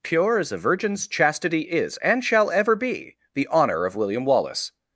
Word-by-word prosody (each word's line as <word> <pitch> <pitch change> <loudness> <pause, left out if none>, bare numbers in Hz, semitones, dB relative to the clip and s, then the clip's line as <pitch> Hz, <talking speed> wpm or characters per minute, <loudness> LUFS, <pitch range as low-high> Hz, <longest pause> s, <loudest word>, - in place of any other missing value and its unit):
Pure 210 +8 +1
as 175 - -4
a - - -5
virgin's 200 +1 -1
chastity 160 -3 +1
is, 165 +1 -3
and 250 +3 +1
shall 220 -3 +3
ever 220 +2 +3
be, 250 +3 -6 0.2
the 140 0 -1
honor 160 - +2
of 90 +1 -5
William 110 +4 -3
Wallace." 135 - 0
175 Hz, 180 wpm, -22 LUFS, 145-215 Hz, 0.2 s, shall